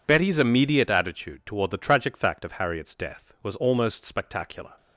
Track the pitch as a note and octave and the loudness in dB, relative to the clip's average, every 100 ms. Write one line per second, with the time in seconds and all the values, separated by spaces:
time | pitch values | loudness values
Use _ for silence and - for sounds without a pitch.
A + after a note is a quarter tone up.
0 | - D#3 F#3+ D#3+ B2 B2 C#3 C#3+ A#2 F#2+ | 4 4 4 4 4 4 4 2 4 2
1 | F2+ - - D2 - G#2 G2 G2 - C#3 | 0 -8 -14 -14 -10 -4 -4 -4 2 2
2 | C3+ - G2+ D2+ E2 - F2+ E2 D#2 - | 2 -2 -4 -4 -12 -6 -4 -4 -8 -10
3 | - - _ _ G#2 G2 B2+ B2 A2+ - | -10 -10 _ _ -10 -2 0 2 0 -4
4 | - - - F#2 - - - - _ | -8 -8 -6 -8 -8 -14 -18 -20 _